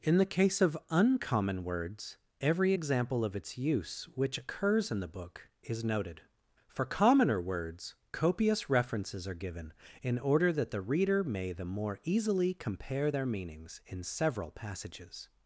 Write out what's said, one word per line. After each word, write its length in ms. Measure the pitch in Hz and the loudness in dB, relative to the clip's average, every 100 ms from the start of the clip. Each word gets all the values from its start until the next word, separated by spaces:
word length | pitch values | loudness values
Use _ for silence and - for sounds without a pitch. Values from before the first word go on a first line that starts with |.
In 140 | - 180 | 6 4
the 80 | |
case 360 | 190 - 190 - | 4 4 2 4
of 140 | 175 151 _ | 2 2 _
uncommon 720 | 165 226 262 - 113 98 92 | 4 6 4 2 2 2 0
words 540 | 87 87 85 107 - - _ _ | -2 -2 -4 -8 -14 -16 _ _
every 340 | 139 170 190 | 0 2 2
example 540 | 190 147 127 120 123 | 2 2 0 2 0
of 100 | 110 | 0
its 220 | 95 - - | -2 -8 -4
use 500 | 139 127 80 - - | 0 0 -2 -10 -10
which 240 | - 135 131 | -2 -2 -2
occurs 540 | - - 202 220 214 | -8 -2 2 2 2
in 80 | 104 | -2
the 80 | 85 | -4
book 400 | 92 85 - - _ | -8 -12 -14 -20 _
is 220 | - 113 | -6 -4
noted; 380 | 113 107 90 80 _ _ _ _ _ | 0 -2 -2 -10 _ _ _ _ _
for 160 | - | -6
commoner 560 | 160 - 214 277 190 101 | -4 4 6 6 6 2
words 540 | 87 90 82 85 - - _ | 0 -4 -4 -8 -16 -18 _
copious 560 | - 160 185 214 214 - | 0 0 2 2 0 2
references 580 | 131 123 110 98 98 92 | 2 2 -2 -4 -6 -8
are 80 | |
given 380 | 87 90 82 80 - - - | -6 -6 -8 -10 -14 -20 -8
in 160 | 127 123 | -4 -2
order 360 | 135 151 175 | 2 4 4
that 180 | 151 117 | 2 -2
the 100 | 104 | -4
reader 440 | 95 156 190 196 | 0 0 2 2
may 260 | 175 98 92 | 0 -2 -2
the 140 | 87 | -4
more 340 | 90 98 104 98 | -4 -2 -4 -4
easily 480 | - 208 214 190 180 | -2 0 2 2 0
compare 580 | 185 - 95 - 135 147 | -2 -6 -6 -6 -2 0
their 160 | 139 | 0
meanings 560 | 131 104 87 78 80 - - | -2 -2 -6 -10 -14 -18 -10
in 160 | 95 | -10
several 480 | 87 - 160 110 80 | -8 -2 0 0 -8
passages. 800 | - 104 95 95 - 85 - - _ | -8 -10 -8 -10 -14 -16 -16 -18 _